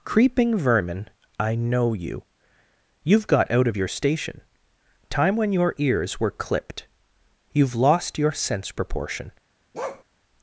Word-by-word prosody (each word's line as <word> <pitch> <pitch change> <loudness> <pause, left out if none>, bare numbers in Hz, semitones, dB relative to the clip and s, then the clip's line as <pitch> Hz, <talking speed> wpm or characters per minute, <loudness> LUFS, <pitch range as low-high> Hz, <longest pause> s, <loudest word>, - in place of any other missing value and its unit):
Creeping 235 -1 +3
vermin, 105 - +1 0.3
I 110 +1 0
know 120 0 +1
you! 90 -5 -7 0.8
You've 210 +8 +4
got 150 - +4
out 125 +1 +4
of 110 -3 -1
your 95 -1 -1
station. 150 - -2 0.7
Time 195 +3 +2
when 215 -3 +1
your 175 -2 +2
ears 140 -3 0
were - - 0
clipped. - - -5 0.6
You've 135 -4 +2
lost 150 +9 +3
your 150 +1 +2
sense 100 -7 -3
proportion. - - -6
140 Hz, 125 wpm, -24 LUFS, 115-175 Hz, 0.8 s, You've